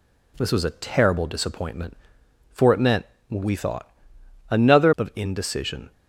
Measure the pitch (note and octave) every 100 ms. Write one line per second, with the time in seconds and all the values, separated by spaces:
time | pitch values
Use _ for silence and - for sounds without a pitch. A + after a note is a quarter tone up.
0 | _ _ _ - B2 A2 E2 - - -
1 | G#2 F2 D#2+ - F#2+ - E2 D#2+ E2+ -
2 | _ _ _ _ _ - B2+ G2+ B2 G#2
3 | - _ _ G2+ G2+ G2+ - A#1+ - _
4 | _ - - - - A2+ A#2+ C#3+ D#3+ D3+
5 | G#2 - G2 F#2+ - - - C2 - _